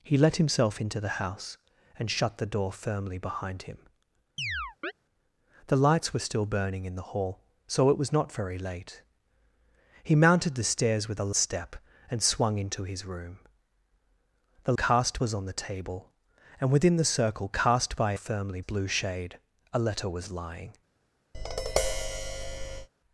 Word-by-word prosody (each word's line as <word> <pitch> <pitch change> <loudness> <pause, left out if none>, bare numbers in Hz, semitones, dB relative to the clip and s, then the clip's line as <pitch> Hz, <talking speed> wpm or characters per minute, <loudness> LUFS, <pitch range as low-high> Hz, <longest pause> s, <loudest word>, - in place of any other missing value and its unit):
He 145 - +3
let 155 +2 +6
himself 130 - +3
into 110 0 -3
the 105 -1 -3
house 100 0 -6 0.4
and 115 -3 -4
shut 115 +1 0
the 115 - -3
door 100 -3 -2
firmly 100 -3 -5
behind 95 +1 -7
him. - - -14 1.9
The - - +3
lights 145 +4 +4
were - - 0
still 110 -4 -1
burning 95 -2 -3
in 90 0 -8
the 95 0 -10
hall, 95 -1 -4 0.3
so 130 +6 +5
it 145 - +5
was 145 -5 -2
not 150 0 +2
very 90 -4 -5
late. 95 0 -10 1.0
He 160 - +4
mounted 170 0 +7
the 115 - -2
stairs 110 0 +2
with 105 -3 -6
a 100 -1 -2
step - - +1 0.3
and 120 -3 -4
swung 105 0 +4
into 100 0 -4
his 95 0 -8
room. 90 0 -11 1.2
The 130 - +2
cast 120 0 +3
was 120 -4 0
on 100 -3 -4
the 95 - -8
table, 95 -3 -8 0.5
and 135 -1 +2
within 170 +4 +6
the 165 - +3
circle 110 -8 +2
cast 120 +3 +3
by 105 -3 +1
firmly 100 -3 -5
blue 95 +1 -4
shade 90 -2 -2 0.3
a 125 - +1
letter 105 -3 -1
was 90 +1 -7
lying. 85 -1 -10
105 Hz, 150 wpm, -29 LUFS, 95-120 Hz, 1.9 s, mounted